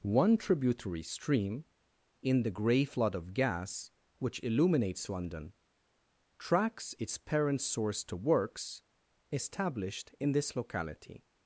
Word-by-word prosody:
One 130 - +6
tributary 120 - 0
stream, 125 0 -1 0.6
in 130 -1 +4
the 115 - 0
grey 115 +7 +3
flood 125 -7 0
of 90 -1 -6
gas 100 -6 -1 0.3
which - - -4
illuminates 125 - +3
London, 85 -5 -7 0.8
tracks 210 +7 +1
its 115 -1 -3
parent 145 -3 +1
source 105 -3 0
to - - -7
Works - - 0 0.5
established 130 - -3
in 140 +1 +2
this 145 0 +1
locality. 85 - -6
120 Hz, 115 wpm, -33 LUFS, 100-145 Hz, 0.8 s, One